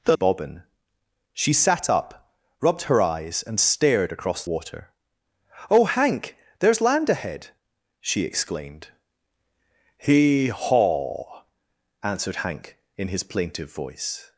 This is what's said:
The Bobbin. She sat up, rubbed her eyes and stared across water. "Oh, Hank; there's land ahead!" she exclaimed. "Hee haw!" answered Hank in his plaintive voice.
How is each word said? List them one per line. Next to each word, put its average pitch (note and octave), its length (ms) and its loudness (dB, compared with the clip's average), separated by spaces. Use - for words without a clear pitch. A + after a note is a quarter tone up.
The E3 100 6
Bobbin. E2+ 520 0
She - 220 0
sat - 340 2
up, - 460 -2
rubbed E3 240 0
her A#2+ 160 4
eyes E2 420 -2
and A2 160 -6
stared A2 540 2
across - 380 -6
water. D#2+ 400 -8
"Oh, A3+ 160 8
Hank; A3 500 -2
there's A3 220 4
land C#4 300 2
ahead!" F2+ 380 -6
she - 240 -2
exclaimed. D2 640 -8
"Hee C#3+ 480 4
haw!" F2+ 960 0
answered G2 340 -4
Hank - 420 -10
in F#2+ 120 -6
his F2+ 140 -6
plaintive E2 480 -6
voice. - 540 -10